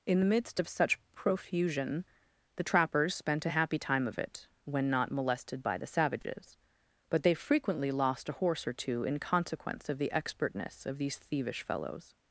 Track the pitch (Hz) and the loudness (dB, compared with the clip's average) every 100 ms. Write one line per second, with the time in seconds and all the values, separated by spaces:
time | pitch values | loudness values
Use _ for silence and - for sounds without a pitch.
0 | - 185 190 226 240 - 170 - 170 - | 4 4 6 2 0 -4 -4 2 2 2
1 | _ - 196 190 - 175 175 143 131 147 | _ -2 0 0 -2 0 0 0 -2 -4
2 | - _ _ _ _ - 170 180 165 147 | -6 _ _ _ _ -6 2 4 4 4
3 | 160 - - 151 165 156 160 156 - 135 | 2 0 -2 0 0 0 0 -2 0 0
4 | 123 - - - - _ - 139 135 131 | 0 -2 -6 -8 -20 _ -4 0 2 2
5 | 123 139 131 123 - 135 131 92 - - | 0 0 0 -2 -4 -4 -2 -2 -2 0
6 | 151 113 - - - - _ _ _ _ | 0 0 -6 -8 -14 -20 _ _ _ _
7 | _ 160 175 165 - 294 - 151 139 135 | _ 2 4 2 2 2 2 -2 0 2
8 | 135 131 - 143 185 160 - 123 - 120 | 2 0 -6 -2 0 0 -4 -4 -4 -2
9 | 117 147 - - - 160 - - - 135 | -2 -4 0 0 0 -6 -6 -8 -6 -2
10 | 143 160 - - - 98 - - - 139 | 0 -2 -4 -4 -4 -2 -8 -8 -8 -4
11 | 143 - - 143 117 - - 76 76 - | -4 -4 -4 -4 -2 -6 -4 -4 -4 -8
12 | - _ _ | -14 _ _